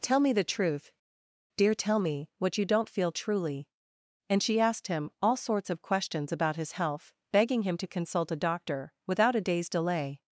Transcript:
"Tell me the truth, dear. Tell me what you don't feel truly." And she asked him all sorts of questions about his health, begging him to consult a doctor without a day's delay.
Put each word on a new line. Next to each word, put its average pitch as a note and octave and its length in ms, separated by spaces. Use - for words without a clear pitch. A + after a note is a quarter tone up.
"Tell C4+ 180
me C#4+ 140
the G3+ 100
truth, D#3+ 500
dear. G#3 160
Tell G#3+ 260
me D3+ 380
what F#3 200
you G#3 80
don't G#3+ 240
feel F3+ 220
truly." D#3+ 560
And G3 140
she A3 160
asked A3+ 280
him D#3 240
all A3+ 140
sorts G#3+ 340
of F3 120
questions E3+ 500
about D#3 240
his D#3+ 180
health, D#3 400
begging A3+ 320
him F3+ 140
to - 100
consult E3+ 440
a E3 40
doctor D#3 580
without G#3 280
a A3 60
day's F3 280
delay. E3 520